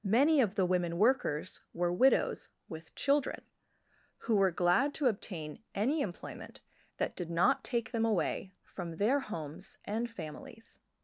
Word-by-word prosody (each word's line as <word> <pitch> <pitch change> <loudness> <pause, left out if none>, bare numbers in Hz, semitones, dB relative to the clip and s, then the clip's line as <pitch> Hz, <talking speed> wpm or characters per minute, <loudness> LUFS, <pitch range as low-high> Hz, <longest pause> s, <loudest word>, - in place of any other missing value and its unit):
Many 270 +9 +4
of 215 -4 +1
the 190 - +3
women 175 -2 0
workers 205 - +2
were 175 0 0
widows 260 +9 +3 0.2
with 160 0 -10
children, 280 0 +1 0.8
who 225 - 0
were 195 -2 +4
glad 180 - +3
to 290 - +2
obtain 180 -7 -3 0.2
any 270 +10 +1
employment 180 -9 -6 0.4
that - - -1
did 175 -2 -4
not 175 +11 +3
take 235 -2 -1
them 230 -2 +1
away 195 -2 0
from 165 -1 -7
their 235 - +3
homes 160 - -3
and 230 +3 -2
families. 225 - -4
205 Hz, 145 wpm, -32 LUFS, 175-245 Hz, 0.8 s, Many